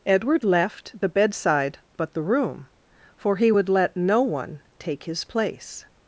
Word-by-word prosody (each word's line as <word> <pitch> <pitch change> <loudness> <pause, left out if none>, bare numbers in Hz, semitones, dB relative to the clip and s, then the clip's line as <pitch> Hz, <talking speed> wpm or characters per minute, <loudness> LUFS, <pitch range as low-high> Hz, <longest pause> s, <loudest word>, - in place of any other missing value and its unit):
Edward 225 +9 +2
left 190 +3 0
the 195 - 0
bedside 155 -8 +1 0.2
but 165 -2 -4
the 160 - -3
room, 235 - -1 0.5
for 200 -3 0
he 230 +1 +4
would 200 -3 +3
let 190 -2 +2
no 195 +6 +3
one 170 - -4 0.2
take 150 -5 -7
his 165 0 -4
place. 225 -2 -5
195 Hz, 160 wpm, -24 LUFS, 170-220 Hz, 0.5 s, he